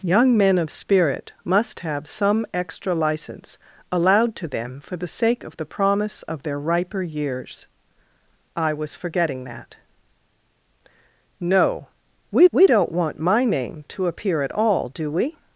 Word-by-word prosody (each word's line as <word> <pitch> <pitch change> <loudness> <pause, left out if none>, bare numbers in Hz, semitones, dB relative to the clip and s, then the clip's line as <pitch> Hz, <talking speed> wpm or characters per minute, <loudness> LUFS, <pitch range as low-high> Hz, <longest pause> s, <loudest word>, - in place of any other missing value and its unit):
Young 235 +8 +5
men 195 -3 +5
of 165 -4 -1
spirit 180 -8 +1
must 200 +6 +1
have 150 -3 -5
some 210 +6 +1
extra 180 +1 -3
license 155 -1 -3 0.3
allowed 195 +6 +3
to 170 - -6
them 125 -1 -6
for 180 - -8
the 180 +1 -6
sake 230 +7 0
of - - -13
the 160 - -5
promise 200 +5 -1
of 155 -3 -8
their 145 -2 -4
riper 175 +5 -1
years. 150 -6 -6 0.9
I 160 -2 0
was 150 0 -5
forgetting 165 -7 -2
that. - - -13 1.7
No, 185 +2 +2 0.4
we 360 - +8
we 380 - +8
don't 215 - +5
want 165 -3 -2
my 215 +10 +3
name 150 - -2
to 185 -2 -3
appear 175 -2 -1
at 135 - -3
all, 210 - +1
do 150 +3 -5
we?" 255 - -1
175 Hz, 150 wpm, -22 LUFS, 155-200 Hz, 1.7 s, we